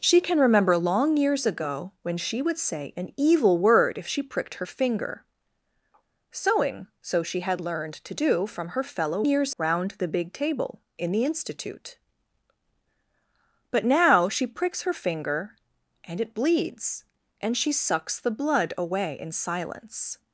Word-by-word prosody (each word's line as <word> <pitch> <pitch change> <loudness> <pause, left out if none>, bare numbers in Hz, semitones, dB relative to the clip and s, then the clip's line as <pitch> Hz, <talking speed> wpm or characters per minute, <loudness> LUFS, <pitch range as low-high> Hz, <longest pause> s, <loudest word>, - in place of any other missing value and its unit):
She 350 - +8
can 350 -2 +1
remember 205 -9 +6
long 205 - +2
years 280 -2 +2
ago 160 -4 -3
when 175 0 -4
she 225 +9 -2
would 330 +2 -1
say 155 - -3
an 180 +1 -7
evil 295 - +5
word 235 - +5
if - - -11
she 285 - -1
pricked 270 - -6
her 180 - -6
finger 240 +2 -3 1.1
sewing 420 +2 0
so 175 - 0
she 180 +2 -4
had 185 0 -2
learned 165 -3 -5
to - - -11
do 210 - +1
from 170 -5 -8
her 260 +9 -2
fellow 175 - -3
years 280 -1 +2
round 165 +4 0
the 185 - -3
big 175 +1 -3
table 290 +2 -3 0.2
in 175 0 -3
the 215 +6 +1
Institute. 325 - -6 1.7
But 235 -4 +2
now 260 - +7
she 255 +5 0
pricks 350 +9 -3
her 360 - 0
finger, 165 - -4 0.5
and 170 +3 -8
it 225 0 -4
bleeds, 325 - 0 0.4
and 225 +4 -1
she 295 +5 +2
sucks 160 - 0
the 245 - -1
blood 280 +3 0
away 180 -4 -2
in 160 - -10
silence. 175 +6 -5
210 Hz, 155 wpm, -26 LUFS, 175-285 Hz, 1.7 s, She